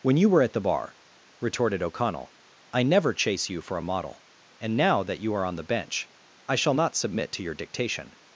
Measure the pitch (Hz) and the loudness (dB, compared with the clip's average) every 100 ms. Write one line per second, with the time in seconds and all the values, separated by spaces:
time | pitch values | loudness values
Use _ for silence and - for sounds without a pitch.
0 | 131 143 208 180 120 110 95 73 57 - | 4 6 6 6 4 2 0 0 -2 -14
1 | - - - - 120 - 117 95 85 - | -20 -20 -20 -6 -4 0 0 0 -4 -2
2 | 117 76 64 - - - - 127 127 185 | -2 -2 -10 -18 -20 -20 -4 0 4 4
3 | 156 - 117 98 - 87 - 90 82 92 | 4 0 0 0 -4 -6 -4 -6 -2 -4
4 | 76 - _ - - - 113 110 185 123 | -4 -12 _ -20 -20 -8 -2 2 2 2
5 | 95 90 107 104 92 85 78 117 - - | -2 -4 -4 -2 -2 -4 -2 -4 -2 -8
6 | - - - - - 135 156 135 160 - | -8 -16 -20 -18 -4 0 2 2 0 -2
7 | 110 98 82 - 87 76 85 - 120 - | -4 -4 -4 -6 -8 -8 -10 -6 -4 -4
8 | 64 - - | -10 -20 -20